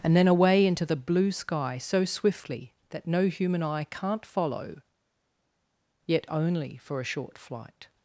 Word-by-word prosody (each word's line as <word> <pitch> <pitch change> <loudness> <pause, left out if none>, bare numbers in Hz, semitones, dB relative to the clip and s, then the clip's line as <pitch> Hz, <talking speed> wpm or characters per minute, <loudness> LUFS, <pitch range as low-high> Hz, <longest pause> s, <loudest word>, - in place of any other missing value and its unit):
And 165 0 +5
then 180 +1 +7
away 185 +2 +7
into 175 -2 +1
the 160 - 0
blue 175 +8 +1
sky 145 -8 -4
so 185 +9 0
swiftly 145 - -3 0.2
that 180 - -11
no 180 +3 +2
human 180 -1 -1
eye 150 -1 -3
can't 200 +8 -5
follow; - - -5 1.2
yet 165 -1 0
only 155 -3 -2
for 135 +1 -7
a - - -6
short - - -7
flight. - - -15
170 Hz, 155 wpm, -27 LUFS, 150-185 Hz, 1.2 s, then